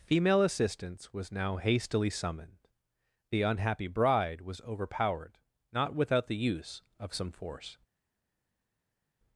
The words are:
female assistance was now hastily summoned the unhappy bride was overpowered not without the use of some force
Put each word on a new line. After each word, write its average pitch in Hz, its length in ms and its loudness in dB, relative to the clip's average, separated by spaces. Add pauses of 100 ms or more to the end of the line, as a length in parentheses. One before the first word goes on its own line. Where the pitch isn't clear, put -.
female 185 360 4
assistance 101 720 0
was 98 180 -6
now 95 260 0
hastily 107 520 2
summoned 85 580 -6 (640)
the 104 140 2
unhappy 104 420 0
bride 95 560 2
was 90 200 -10
overpowered 104 760 -4 (340)
not 131 220 -2
without 135 320 2
the 110 120 -4
use 104 440 -2 (160)
of 101 160 -10
some 90 180 -4
force - 460 -12 (1600)